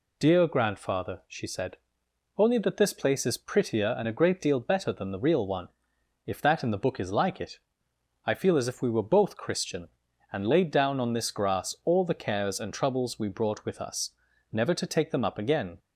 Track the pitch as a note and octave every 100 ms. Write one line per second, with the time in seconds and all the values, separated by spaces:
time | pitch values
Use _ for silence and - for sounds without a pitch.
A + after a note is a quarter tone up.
0 | _ _ C#3+ F3 E3+ C3+ A2 G2 - F#2+
1 | F#2 F#2 _ - G2+ - F#2 - _ _
2 | _ _ _ - A3 A#3+ F#3+ - G3+ -
3 | C#3 C3+ B2+ - - G#3 F#3+ A2 G#2 B2
4 | A2+ A2 E3+ F#3 D3 C3+ A#2+ F#3+ - G2
5 | G2 F#2 C3+ D#3+ G2 F#2 F2+ _ _ _
6 | _ _ - G2+ C#3+ D#3+ B2 G2+ C3 -
7 | F#2 G#2 F3+ F#3 F2 - _ _ _ _
8 | _ _ - A2 F#3 D#3 A#2+ - B2+ A2+
9 | G#2 F#3+ G3 - - G2 - F#2 E2+ _
10 | _ _ _ G2+ G2+ E3 F3 D3 C#3 C#3
11 | A#2+ A#2 - - G2 F#2 - - - F3+
12 | F3 - - G2+ G2+ F#2+ G#2+ - C#3 B2+
13 | B2 - G#2 F#2 G#2+ A2 - - - -
14 | - _ _ _ _ A2 A#2 F3 F3+ -
15 | D#3 C#3+ G2 - G#2+ D3+ F#2+ E2+ _